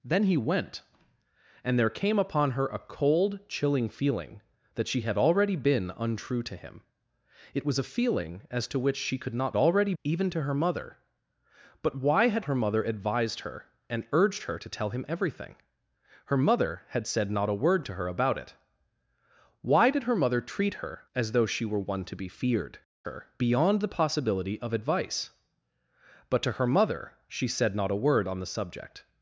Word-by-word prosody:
Then 185 +6 +2
he 190 -5 +4
went; 115 - -1 0.8
and 125 0 +1
there 115 -2 +4
came 200 - 0
upon 150 -8 +2
her 135 +2 0
a - - -5
cold, 195 +8 +1
chilling 140 -5 +1
feeling 115 -3 -3 0.3
that 115 -2 -3
she 130 - 0
had 110 -2 -2
already 190 - +4
been 130 - +1
untrue 115 +3 -3
to 110 - -8
him. 90 - -16 0.7
It 140 +1 -3
was 140 -2 +1
a 135 - +1
feeling 110 - -2
as 120 -1 -2
to 135 - -1
which 135 +1 +1
she 130 -1 -2
could 130 -1 -7
not 130 +2 -1
already, 195 +6 +4
even 170 +6 0
to 165 -3 -2
her 140 +1 -1
mother. 165 +5 -1 0.8
But - - -1
why 145 - +4
had 225 -3 -1
her 140 - -1
mother 110 -2 +1
advised 110 +1 -1
her - - -10 0.2
and 115 -2 -4
urged 195 +6 +4
her - - -5
to - - -12
tell 105 -2 -4
him 125 +1 -5
everything? 170 -2 -4 0.7
Her 140 - +1
mother 225 - +2
had 115 -3 -3
said 105 -3 0
not 105 0 0
a 105 - +1
word 165 - +3
to 100 - -7
her 90 -1 -4
about 90 0 +1
it. - - -11 1.1
Why 245 +3 +6
did 285 -1 -1
her 240 -1 +1
mother 125 -6 +2
treat 200 +10 -2
her - - -10
as 115 -4 -1
though 120 -3 +4
she 115 - -1
were 105 -1 -1
one 95 -1 -3
to - - -10
be 95 -1 -7
feared, 120 +4 -2 0.2
her - - -10
beyond 155 +13 +3
the 210 - +1
possibility 115 - 0
of 120 -1 -6
advice? 110 -1 -1 1.0
But - - +2
to - - +1
her - - 0
mother - - +2 0.2
she - - -2
said 95 - +1
not 100 -1 -1
a 100 +1 -1
word 140 -9 +4
on 95 0 -4
the 95 - -6
subject. 95 -2 -8
130 Hz, 190 wpm, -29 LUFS, 110-165 Hz, 1.1 s, Why